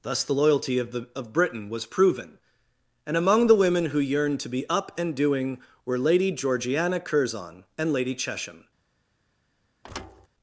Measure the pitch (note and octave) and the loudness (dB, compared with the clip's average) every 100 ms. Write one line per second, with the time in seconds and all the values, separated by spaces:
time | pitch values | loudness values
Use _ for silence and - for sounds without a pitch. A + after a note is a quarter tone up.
0 | A2+ C3 - C#3 D3+ C#3+ - B2 A#2 A#2+ | -4 -4 0 4 4 4 2 -2 -2 -8
1 | A#2 C3+ A#2 C#3+ F3 A#2 G#2 A2+ - - | -8 -12 -4 0 0 -2 -8 -8 -6 2
2 | F#3+ B2 E2+ - _ _ _ _ _ _ | 4 2 -8 -20 _ _ _ _ _ _
3 | - E3 F3 A3 A#3 G#3+ F#3 F3 D#3+ D3 | -4 0 4 4 6 6 6 2 0 0
4 | C#3 C#3+ D3 C#3 - B2+ - F3 F#3+ - | 0 0 0 -4 -4 -6 -2 -4 -4 -6
5 | E3+ C3+ D3 C#3 C3 B2+ - _ - B2 | -6 0 0 0 -4 -8 -16 _ -4 -2
6 | C#3+ F3+ F#3+ C#3+ C3+ B2+ A#2+ C#3 F3 F3+ | 2 2 0 -2 -2 -2 -2 -2 -2 -4
7 | F3+ D3+ B2 A2 F2 F2 - - D#3+ C#3 | -2 -2 -2 -6 -12 -16 -16 -6 -2 0
8 | B2+ B2+ - G2+ - E2 _ _ _ _ | -2 -4 -6 -8 -10 -14 _ _ _ _
9 | _ _ _ _ _ _ _ _ - - | _ _ _ _ _ _ _ _ -16 -16
10 | - - _ _ | -16 -20 _ _